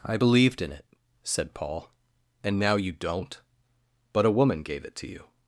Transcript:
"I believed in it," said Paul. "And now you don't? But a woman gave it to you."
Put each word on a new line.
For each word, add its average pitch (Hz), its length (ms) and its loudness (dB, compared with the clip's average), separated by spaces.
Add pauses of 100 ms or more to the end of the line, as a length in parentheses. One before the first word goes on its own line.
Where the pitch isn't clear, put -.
"I 110 140 -4
believed 120 460 4
in 78 100 -4
it," 71 140 -14 (400)
said 73 300 -6
Paul. 76 380 -8 (480)
"And 101 160 -2
now 104 200 2
you 95 160 -2
don't? 85 440 -6 (760)
But 107 140 4
a 110 40 6
woman 107 320 2
gave - 220 -8
it - 100 -16
to - 140 -12
you." 92 160 -16 (220)